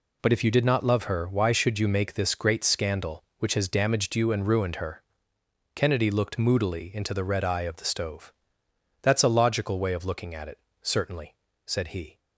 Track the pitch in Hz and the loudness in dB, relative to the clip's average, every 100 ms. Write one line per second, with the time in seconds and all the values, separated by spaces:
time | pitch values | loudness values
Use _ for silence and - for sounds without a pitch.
0 | _ _ 113 117 117 120 120 127 123 120 | _ _ 0 2 4 4 4 2 2 0
1 | - 90 87 95 110 117 127 104 107 101 | 0 -4 -2 0 2 2 0 2 2 2
2 | 104 - 98 - 110 113 - - 101 98 | 0 -2 -2 0 0 2 0 0 0 -2
3 | 87 78 _ _ 107 - 95 101 104 113 | -4 -8 _ _ -2 0 0 0 2 0
4 | - 113 110 104 98 113 92 80 80 - | 0 0 0 0 2 2 0 -4 -8 -10
5 | _ _ _ _ _ _ _ - 147 131 | _ _ _ _ _ _ _ -2 0 2
6 | 110 104 101 - 113 123 98 85 85 104 | 2 2 0 0 2 4 2 -4 -8 -8
7 | 101 98 92 98 90 90 87 82 - - | -6 -4 -2 -2 0 -2 -4 -6 -6 -4
8 | 85 76 - _ _ _ _ _ _ _ | -6 -8 -20 _ _ _ _ _ _ _
9 | - 135 131 117 120 113 107 95 95 90 | 0 4 4 4 2 0 -4 -2 -2 -2
10 | 90 90 90 78 76 - _ _ - 110 | -4 -6 -8 -10 -12 -14 _ _ -2 -2
11 | 90 87 76 _ _ _ - - 85 95 | -2 -8 -12 _ _ _ -6 -6 -4 -8
12 | 78 _ _ | -10 _ _